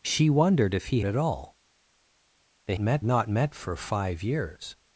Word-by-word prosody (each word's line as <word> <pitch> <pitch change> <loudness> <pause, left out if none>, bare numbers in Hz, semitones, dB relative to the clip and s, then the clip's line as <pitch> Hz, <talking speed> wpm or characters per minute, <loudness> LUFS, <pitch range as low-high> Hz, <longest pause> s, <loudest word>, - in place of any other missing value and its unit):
She 155 0 +3
wondered 150 - +4
if 95 - -2
he 125 -3 +1
at 100 - -1
all. - - -2 1.1
They - - -2
met 115 +6 0
not 120 -1 +2
met 140 +8 0
for 90 -2 -7
five 95 -4 -4
years. - - -5
115 Hz, 155 wpm, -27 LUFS, 100-145 Hz, 1.1 s, wondered